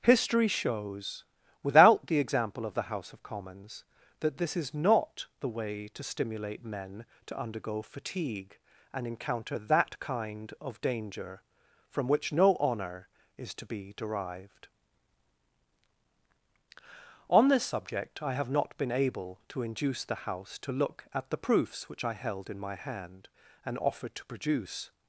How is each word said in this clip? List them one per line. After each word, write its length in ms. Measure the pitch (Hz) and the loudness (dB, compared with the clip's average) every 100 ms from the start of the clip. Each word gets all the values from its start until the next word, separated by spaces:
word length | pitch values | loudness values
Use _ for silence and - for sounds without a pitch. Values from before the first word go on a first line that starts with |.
History 440 | - 247 - 233 226 | 8 6 6 2 2
shows, 760 | - 143 110 104 101 101 - _ _ _ _ | 2 0 -2 -4 -6 -8 -12 _ _ _ _
without 460 | 139 135 190 220 - | 8 12 12 10 2
the 100 | 156 | 0
example 480 | 135 131 110 131 | 2 0 0 -4
of 80 | 110 | -2
the 160 | 113 104 | -2 -2
House 240 | 104 - | -6 -6
of 80 | 104 | -18
Commons, 640 | - 107 92 95 101 - _ _ _ _ | -10 -10 -10 -14 -16 -18 _ _ _ _
that 180 | 156 131 | -2 0
this 180 | 170 180 | -2 -2
is 160 | 139 | -4
not 540 | 147 170 214 - - - _ | 0 4 4 2 -12 -16 _
the 80 | 131 | -6
way 400 | 113 107 104 104 | -4 -4 -6 -8
to 80 | - | -10
stimulate 640 | - - 117 107 107 107 | -10 -4 -4 -2 -6 -8
men 400 | 117 104 95 101 117 _ - | -8 -8 -8 -12 -14 _ -10
to 120 | - | -8
undergo 440 | 117 107 113 107 | -6 -6 -4 -6
fatigue, 760 | - - - 185 151 101 95 - _ _ _ | -6 -10 -6 -4 -4 -4 -8 -20 _ _ _
and 120 | 131 | -8
encounter 540 | 120 117 - 120 - 127 | -6 -6 -4 -4 -4 -8
that 400 | 107 156 - - | 2 2 2 -6
kind 540 | - 123 110 107 107 - | -4 -4 -4 -8 -10 -10
of 220 | 147 113 | -10 -4
danger, 600 | 135 120 107 101 92 95 _ _ _ _ _ | -2 -2 -6 -8 -10 -12 _ _ _ _ _
from 160 | - 127 | -4 2
which 260 | 147 - | 0 2
no 240 | 156 196 185 | 6 6 6
honour 500 | 143 110 92 92 - _ _ - | 0 0 -4 -8 -14 _ _ -12
is 160 | 123 | -12
to 120 | - | -10
be 280 | - 110 98 | -8 -8 -8
derived. 720 | - 110 107 92 90 98 _ - _ _ _ _ _ _ _ _ _ _ _ _ _ _ _ _ _ _ _ _ - - - - - - | -8 -4 -4 -4 -8 -14 _ -20 _ _ _ _ _ _ _ _ _ _ _ _ _ _ _ _ _ _ _ _ -20 -20 -20 -20 -20 4
On 200 | 180 269 | 6 8
this 140 | 269 | 4
subject 600 | - 110 98 104 - - | 2 -4 -4 -6 -6 -6
I 100 | 147 | -4
have 160 | 127 131 | -2 0
not 260 | 143 - - | 0 0 -4
been 140 | 131 | -2
able 460 | 127 135 104 92 92 _ | 2 0 0 -8 -12 _
to 120 | 139 | -6
induce 420 | 117 110 143 127 | -6 -2 -4 -4
the 220 | - 110 | -6 -6
House 320 | - 92 98 - | -4 -8 -8 -12
to 80 | - | -6
look 340 | 131 139 - - | -2 -2 -4 -8
at 160 | 139 - | -8 -6
the 80 | 143 | -6
proofs 500 | - 214 117 - - | 2 2 2 -8 -14
which 180 | - | -6
I 100 | 120 | -6
held 340 | 107 127 98 95 | -4 -6 -6 -8
in 100 | 98 | -8
my 160 | 98 | -8
hand, 540 | 98 143 110 90 92 - _ - - 131 | -8 -8 -8 -10 -16 -20 _ -20 -12 -8
and 100 | 120 | -2
offered 380 | 143 - 123 | -2 -2 -10
to 100 | - | -10
produce. 680 | - 117 151 143 92 - - _ | -12 -6 -2 -2 -2 -10 -12 _